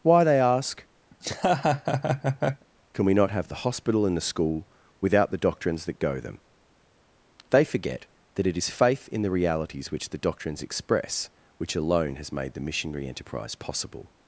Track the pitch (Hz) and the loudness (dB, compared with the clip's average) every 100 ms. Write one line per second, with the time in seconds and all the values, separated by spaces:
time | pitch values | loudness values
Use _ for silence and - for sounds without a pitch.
0 | 165 170 160 139 123 127 139 - - _ | 8 6 8 6 4 2 -2 -10 -18 _
1 | _ - - - 185 151 156 143 - 139 | _ -14 -10 -2 0 2 2 0 -2 -2
2 | 151 139 139 139 147 139 _ _ _ - | 0 0 -2 0 -2 -2 _ _ _ 0
3 | 98 101 98 98 87 - 127 - - 110 | 4 6 4 0 -6 -6 -6 -2 0 2
4 | 101 85 - - 80 78 - _ _ _ | 2 0 -2 -2 0 -2 -8 _ _ _
5 | 95 101 101 85 90 - 87 82 80 73 | 2 4 4 2 0 0 -4 -4 -6 -2
6 | 78 67 55 - _ _ _ _ _ _ | -2 -2 -8 -16 _ _ _ _ _ _
7 | _ _ _ - - 131 156 127 76 64 | _ _ _ -20 2 4 4 -2 -4 -8
8 | - _ _ - 92 85 - - 123 135 | -14 _ _ -2 0 0 -6 2 2 2
9 | - 110 104 92 87 80 78 69 69 78 | -4 -4 -2 2 2 0 -4 -8 -8 -8
10 | - 76 87 - 80 76 76 - - 107 | -8 -4 -4 -4 -8 -8 -8 -10 -2 -2
11 | - - - _ _ _ 85 87 78 87 | -2 -8 -10 _ _ _ -6 -2 0 0
12 | 76 67 73 71 67 65 73 - 80 73 | 0 -6 -8 -8 -8 -6 -6 -6 -6 -8
13 | 67 62 - 58 55 - - 71 - - | -8 -10 -10 -10 -10 -10 -8 -8 -8 -12
14 | - _ | -18 _